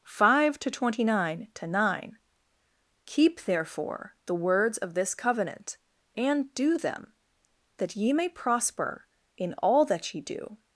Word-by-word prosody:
Five 285 +8 +5
to 265 - -3
twenty 235 -4 +1
nine 170 +4 -3
to 165 - -10
nine 210 +4 0 0.9
Keep 325 +3 +3
therefore 160 -5 -4
the 180 - -2
words 190 +6 +2
of 175 - -7
this 185 +1 0
covenant, 215 -5 -2 0.4
and 275 +3 0
do 300 +6 +2
them, 315 - -6 0.6
that - - -4
ye 220 +6 +1
may 340 +4 +1
prosper 240 -7 -1 0.3
in - - -4
all 300 +2 +5
that - - -2
ye - - -8
do. 210 - -10
225 Hz, 140 wpm, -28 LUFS, 190-275 Hz, 0.9 s, Five